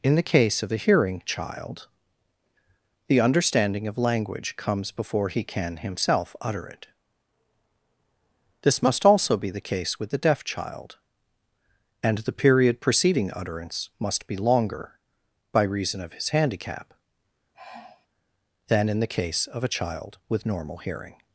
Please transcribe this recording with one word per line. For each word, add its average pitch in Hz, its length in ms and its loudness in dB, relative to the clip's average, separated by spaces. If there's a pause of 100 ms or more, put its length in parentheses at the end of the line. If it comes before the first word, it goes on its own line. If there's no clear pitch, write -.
In 139 120 4
the 170 80 2
case 117 400 4
of 104 80 -4
the 110 80 -2
hearing 104 480 4
child, - 640 -8 (1200)
the 135 100 6
understanding 110 720 2
of 104 100 -6
language 117 560 -2
comes 98 380 -4
before 104 340 -2
he 107 160 -2
can 85 360 -6
himself 95 600 -2
utter 101 260 -6
it. - 200 -18 (1700)
This - 200 2
must - 240 0
also 196 320 6
be 101 140 -4
the 101 160 -10
case 92 320 -4
with 104 120 -8
the 139 140 -4
deaf 156 200 2
child, - 540 -10 (1000)
and 110 180 2
the - 200 -6
period 127 400 6
preceding 127 540 0
utterance 85 560 -10 (100)
must - 300 -4
be 101 80 -4
longer, 113 640 0 (500)
by 107 140 4
reason 98 360 -4
of 85 120 -10
his - 160 -10
handicap, 131 680 -2 (1700)
than 107 200 2
in 107 120 0
the 113 140 -2
case 85 340 -4
of 123 160 -8
a 127 100 -4
child 82 460 -8 (100)
with 110 160 -2
normal 82 320 -4
hearing. - 440 -10 (140)